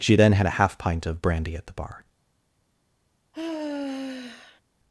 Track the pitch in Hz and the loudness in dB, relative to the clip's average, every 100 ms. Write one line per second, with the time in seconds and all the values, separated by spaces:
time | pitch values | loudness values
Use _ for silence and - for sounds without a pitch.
0 | - 107 107 101 92 - 98 - - 85 | 4 6 8 6 2 2 0 2 -2 -2
1 | 82 82 90 82 80 80 - - 78 - | -4 -2 -2 -2 -4 -8 -12 -12 -12 -14
2 | _ _ _ _ _ _ _ _ _ _ | _ _ _ _ _ _ _ _ _ _
3 | _ _ _ 311 330 320 302 285 277 269 | _ _ _ -12 -8 -8 -6 -6 -8 -8
4 | 269 254 247 233 - _ _ _ _ | -8 -10 -14 -18 -20 _ _ _ _